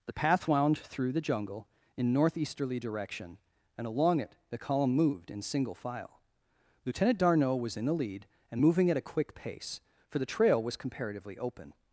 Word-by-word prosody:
The - - -9
path 165 +2 +2
wound 150 0 +4
through 130 -3 -4
the 165 - +1
jungle 105 -6 -4 0.3
in 125 -1 +2
northeasterly 145 -3 +1
direction, 105 -7 -7 0.4
and 115 - -5
along 150 +7 +3
it - - -10
the 120 - -7
column 140 -1 +1
moved 140 - +2
in 100 0 -9
single 135 -1 -2
file. 125 0 -9 0.6
Lieutenant 195 - +2
D'Arnot 150 -8 +4
was 115 -2 -4
in 110 - -5
the 150 - +2
lead 105 -11 -4 0.2
and 120 +4 -1
moving 175 +4 +6
at 170 - +2
a - - -1
quick 155 -11 -3
pace, 90 - -9 0.3
for - - -1
the 130 - -2
trail 220 - +4
was 120 +1 -4
comparatively 105 -6 -8
open. 125 0 -8
130 Hz, 180 wpm, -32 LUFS, 115-155 Hz, 0.6 s, moving